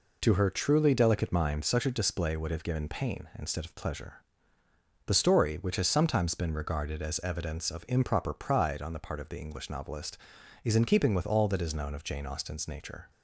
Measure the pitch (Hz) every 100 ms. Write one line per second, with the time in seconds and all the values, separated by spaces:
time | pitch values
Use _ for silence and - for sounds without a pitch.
0 | _ _ - 98 98 - - 151 151 127
1 | 113 107 - 87 76 76 - 123 135 127
2 | 98 - 82 80 80 80 - 80 76 -
3 | 131 - - - 76 - 82 - - -
4 | - - _ _ _ _ _ _ _ _
5 | - 98 175 190 78 78 90 92 92 147
6 | 165 101 85 - 85 76 - 78 76 78
7 | 78 - 90 85 80 80 - 80 - 127
8 | 127 95 76 - - 135 80 71 76 80
9 | - 76 71 76 76 73 - 69 71 73
10 | 73 - - - - - 117 110 117 208
11 | 131 98 - 110 107 95 82 76 73 71
12 | - 71 69 67 - 76 - 71 - 82
13 | - _